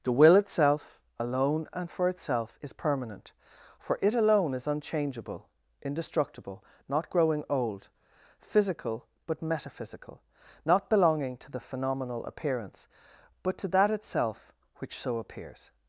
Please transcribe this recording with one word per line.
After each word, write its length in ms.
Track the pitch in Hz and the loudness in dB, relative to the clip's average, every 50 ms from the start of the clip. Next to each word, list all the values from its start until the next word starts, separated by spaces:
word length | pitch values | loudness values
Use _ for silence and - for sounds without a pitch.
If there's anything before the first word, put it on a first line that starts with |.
| _ | _
The 80 | 127 | 0
will 240 | 120 127 151 160 175 | 6 8 10 10 10
itself, 640 | 202 202 - - - 156 143 147 156 - - - _ _ _ _ - | 8 6 2 2 4 4 4 4 2 -2 -14 -20 _ _ _ _ -6
alone 480 | 120 123 123 131 135 143 151 160 160 - - | -4 -2 0 0 0 2 0 -2 -4 -6 -8
and 180 | - 175 170 | -8 -8 -8
for 180 | - - 180 180 | -4 0 0 0
itself, 480 | 185 - - - 135 117 113 - - _ | 0 -2 -2 0 0 0 -2 -4 -10 _
is 100 | - 135 | -12 -12
permanent, 640 | - - - 156 143 135 127 113 104 110 _ - _ _ _ - - - - - - | -12 -4 -2 0 0 0 -2 -8 -10 -12 _ -20 _ _ _ -20 -20 -20 -20 -20 -20
for 220 | _ - - - - | _ -4 -4 -2 2
it 120 | - 202 226 | 2 2 2
alone 400 | 240 214 214 214 208 180 143 131 | 4 4 4 4 4 2 0 -2
is 120 | 127 - | -2 -2
unchangeable, 840 | 151 147 147 - - - 151 147 143 123 120 101 - 95 - - _ _ _ _ _ _ _ | -2 -4 -2 -4 -4 -2 -2 -2 -2 -4 -6 -8 -8 -8 -8 -10 _ _ _ _ _ _ _
indestructible, 840 | - 139 143 160 160 - - 170 143 - - - - 101 95 - _ - - _ _ | -8 -6 -4 -4 -6 -2 -2 -2 -2 -2 -6 -14 -12 -12 -12 -12 _ -20 -20 _ _
not 220 | - 139 147 127 - | -4 -4 -4 -4 0
growing 340 | - 175 165 160 151 151 - - | 0 2 2 2 2 -2 -2 -2
old, 400 | 147 135 123 113 101 98 - - _ _ _ _ _ _ - - _ _ | -2 0 0 -2 -4 -8 -12 -20 _ _ _ _ _ _ -20 -20 _ _
physical, 680 | - - - 208 202 196 165 - - 120 113 120 _ _ _ _ _ | -20 0 2 2 2 2 -4 -4 -4 -4 -4 -4 _ _ _ _ _
but 160 | - 156 - | -6 -6 -4
metaphysical, 800 | 165 160 165 147 - 135 - - 117 - - - - - - - _ _ _ _ - - - - _ | -2 -4 -4 -4 -4 -10 -10 -10 -10 -10 -10 -14 -14 -18 -18 -18 _ _ _ _ -20 -20 -20 -8 _
not 260 | 156 175 196 - _ | 2 2 2 2 _
belonging 460 | 220 202 185 165 156 151 143 127 127 | 2 4 4 4 2 2 -4 -6 -6
to 140 | - - - | -10 -12 -10
the 80 | 139 127 | -10 -10
phenomenal 680 | - - - 127 131 135 135 135 131 123 123 117 - | -8 -8 -6 -4 -4 -4 -2 -4 -4 -6 -6 -8 -8
appearance, 600 | - - - - 147 131 120 107 92 - - - _ _ - - - - - - _ _ _ _ | -10 -12 -6 -4 -4 -4 -4 -6 -8 -12 -14 -14 _ _ -20 -20 -20 -20 -20 -20 _ _ _ _
but 140 | 185 185 | -4 -4
to 100 | - - | -4 -4
that 240 | 180 185 185 202 208 | 0 2 2 4 4
itself 600 | 214 208 - - - 156 123 113 104 - - - _ _ _ _ _ | 2 -4 -4 -2 0 0 0 0 -2 -8 -18 -20 _ _ _ _ _
which 200 | - 135 - - | -12 -8 -6 -4
so 200 | - - 131 120 | -4 -2 -2 -4
appears. 520 | 113 113 - - - 85 73 - - - - _ _ _ | -4 -6 -8 -12 -14 -14 -12 -14 -14 -16 -16 _ _ _